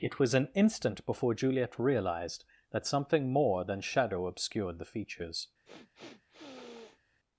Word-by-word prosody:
It - - -4
was 135 -4 +3
an 130 +2 +4
instant 215 +3 +3
before 120 -4 0
Juliet 130 0 0
realized 95 - 0 0.3
that - - -3
something 140 -1 +2
more 130 -10 +3
than 100 +1 -5
shadow 90 -1 +1
obscured 90 -1 -4
the - - -12
features. 80 -1 -6
120 Hz, 120 wpm, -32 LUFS, 90-140 Hz, 0.3 s, an